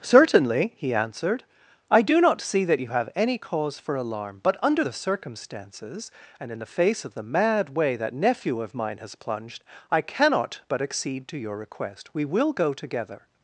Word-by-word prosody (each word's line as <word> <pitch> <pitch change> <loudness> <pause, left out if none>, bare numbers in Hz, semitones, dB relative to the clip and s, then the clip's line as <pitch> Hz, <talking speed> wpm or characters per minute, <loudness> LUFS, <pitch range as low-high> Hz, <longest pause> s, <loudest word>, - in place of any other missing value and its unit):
"Certainly," 240 - +7
he 130 -6 -2
answered. 140 - -1 0.5
"I 220 - +9
do 305 +7 +4
not 340 -2 +5
see 195 -1 0
that 170 - +3
you 130 - -6
have 120 -1 -2
any 230 +7 +1
cause 150 -8 -4
for 150 - -5
alarm, 105 -5 -6
but 190 - +3
under 300 +5 +3
the - - 0
circumstances, 120 - -8 0.3
and 130 -4 -10
in 115 - -9
the 110 - -10
face 200 +5 +1
of - - -12
the 110 - -9
mad 195 - +1
way 145 -6 +2
that 110 0 -5
nephew 195 - 0
of 115 +3 -9
mine 110 -3 -5
has 110 -3 -13
plunged, 110 +1 -8 0.3
I - - +4
cannot - - +2
but - - -2
accede 135 -1 -4
to 155 - -8
your 105 -6 -7
request. 105 -2 -10
We 150 -3 -2
will 220 - +1
go 170 - 0
together." - - -8
140 Hz, 190 wpm, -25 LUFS, -, 0.5 s, I